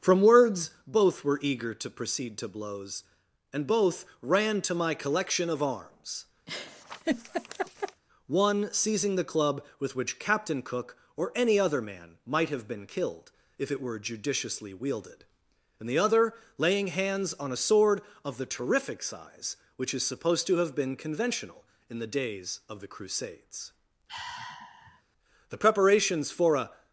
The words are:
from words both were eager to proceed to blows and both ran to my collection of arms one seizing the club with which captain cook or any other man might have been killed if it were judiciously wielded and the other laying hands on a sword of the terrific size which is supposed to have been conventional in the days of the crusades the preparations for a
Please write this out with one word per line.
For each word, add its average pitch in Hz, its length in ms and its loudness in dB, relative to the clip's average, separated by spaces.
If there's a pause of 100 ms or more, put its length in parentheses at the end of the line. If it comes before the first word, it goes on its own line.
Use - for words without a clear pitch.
from 185 220 6
words 220 480 8 (160)
both 185 360 4
were 143 200 2
eager 117 320 -2
to 117 140 -8
proceed 117 500 -6
to 117 80 -6
blows 101 560 -10 (500)
and 143 140 -4
both 202 380 2 (140)
ran 202 440 2
to - 100 -2
my 165 220 0
collection 170 520 0
of 156 140 -2
arms - 640 -6 (2000)
one 202 480 2
seizing 202 440 0
the 180 60 0
club 147 400 0 (160)
with 135 160 -4
which 127 220 -4
captain 202 460 -2
cook - 340 -8 (180)
or 170 200 -4
any 226 240 4
other 151 220 2
man 87 440 -14
might 156 240 0
have 123 180 -6
been 104 200 -8
killed 104 480 -6 (240)
if 135 120 -4
it 139 120 -4
were 117 180 -6
judiciously 110 760 -6
wielded 110 520 -8 (520)
and 113 120 -8
the 131 80 2
other 220 360 4 (240)
laying 196 300 2
hands 190 460 -2
on 139 180 -6
a 123 60 -4
sword 208 440 4 (220)
of 131 140 -6
the 127 80 -4
terrific 135 580 -2
size - 540 -12 (180)
which 127 180 -4
is 127 120 -2
supposed 165 420 0
to 180 100 4
have 165 160 0
been 135 220 -2
conventional 196 680 -6 (240)
in 117 100 -8
the 113 80 -4
days 107 600 -6
of 104 100 -12
the 98 80 -14
crusades - 880 -10 (1700)
the - 100 -10
preparations 202 760 4
for 165 240 4
a 120 180 -4 (200)